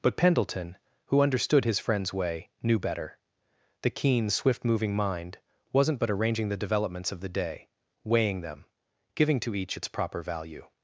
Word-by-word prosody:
But -, -, +2 dB
Pendleton, 95 Hz, -, +2 dB, 0.3 s
who 140 Hz, +1 st, +5 dB
understood 140 Hz, 0 st, +4 dB
his 115 Hz, -3 st, +2 dB
friend's 100 Hz, -4 st, 0 dB
way, 85 Hz, -3 st, -3 dB
knew 115 Hz, -1 st, +3 dB
better; -, -, -5 dB, 0.6 s
the -, -, +1 dB
keen, 120 Hz, -6 st, +1 dB
swift 125 Hz, +5 st, +2 dB
moving 110 Hz, -3 st, +1 dB
mind 90 Hz, -4 st, -3 dB, 0.3 s
wasn't 140 Hz, 0 st, +3 dB
but 115 Hz, -, 0 dB
arranging 110 Hz, +1 st, 0 dB
the 100 Hz, -, -2 dB
developments 100 Hz, -3 st, -1 dB
of 95 Hz, -3 st, -9 dB
the 95 Hz, -, -6 dB
day, -, -, -5 dB, 0.4 s
weighing 110 Hz, -4 st, +2 dB
them, 75 Hz, -4 st, -10 dB, 0.5 s
giving 150 Hz, -5 st, +3 dB
to 115 Hz, -4 st, -3 dB
each 95 Hz, -2 st, -3 dB
its -, -, -5 dB
proper -, -, -4 dB
value. 80 Hz, 0 st, -8 dB
105 Hz, 165 wpm, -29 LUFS, 95-120 Hz, 0.6 s, who